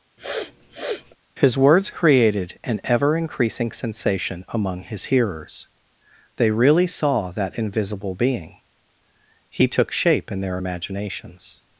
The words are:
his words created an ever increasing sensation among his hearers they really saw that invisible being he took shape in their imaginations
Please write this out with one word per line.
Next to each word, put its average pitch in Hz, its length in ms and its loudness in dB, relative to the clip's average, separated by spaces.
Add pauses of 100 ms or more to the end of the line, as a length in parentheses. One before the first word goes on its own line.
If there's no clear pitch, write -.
(1400)
his 127 160 4
words 147 360 6
created 110 720 2
an 110 200 -4
ever 143 320 2
increasing 120 560 -2
sensation 98 760 -2
among 95 340 -4
his 98 240 -6
hearers 101 640 -2 (680)
they 110 140 2
really 147 380 4
saw 120 420 0
that 95 260 -4
invisible 101 600 -2
being 101 460 -4 (880)
he 131 200 2
took - 240 0
shape 139 400 0
in 95 80 -4
their 95 180 -2
imaginations 92 1080 -8 (160)